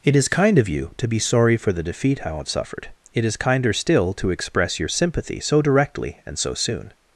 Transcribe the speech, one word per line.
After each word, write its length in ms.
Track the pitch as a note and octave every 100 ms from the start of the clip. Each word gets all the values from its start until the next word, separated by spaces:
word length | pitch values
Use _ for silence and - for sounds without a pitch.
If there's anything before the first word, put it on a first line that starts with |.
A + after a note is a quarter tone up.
It 120 | -
is 120 | C#3 B2+
kind 300 | - G#3 F3+
of 100 | G#2
you 260 | C#2+ C2 -
to 100 | A2+
be 120 | A2+
sorry 380 | - A#2+ A#2 A2+
for 140 | -
the 120 | F2
defeat 420 | E2 - C3+ C#3
I 100 | -
have 140 | D#2 C#2
suffered, 380 | - - - - - _
it 100 | A#2+
is 140 | A2+ -
kinder 340 | C3+ C3 B2
still 440 | G2+ - D#3 F2+
to 160 | F#2+ F#2+
express 480 | F2 - G2 F2 -
your 100 | D#2
sympathy 500 | - F3 - - -
so 220 | - D3+
directly 600 | D3 C3+ C#3+ - A#1 -
and 140 | - C#2+
so 160 | C2
soon. 400 | B1 - F#2+ - _ _